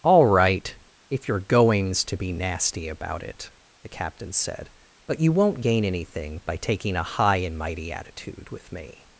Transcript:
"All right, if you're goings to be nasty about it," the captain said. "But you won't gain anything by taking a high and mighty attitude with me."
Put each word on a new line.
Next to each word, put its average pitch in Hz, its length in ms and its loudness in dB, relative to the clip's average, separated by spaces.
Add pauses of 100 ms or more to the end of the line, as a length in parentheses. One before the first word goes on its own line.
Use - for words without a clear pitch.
"All 165 220 8
right, 95 500 4 (340)
if - 180 -4
you're 107 120 0
goings 101 640 4
to 101 120 -6
be 92 140 -4
nasty 85 560 -4
about 80 340 -8
it," - 300 -14 (320)
the - 60 -16
captain 87 420 -10
said. - 380 -6 (380)
"But 139 120 -4
you 160 140 4
won't 190 280 2
gain 113 260 2
anything 85 600 -6
by 80 120 -4
taking 101 380 -4
a 85 80 -2
high 101 340 2
and 87 200 -4
mighty 80 340 -8
attitude - 580 -14
with - 220 -14
me." 80 340 -16 (140)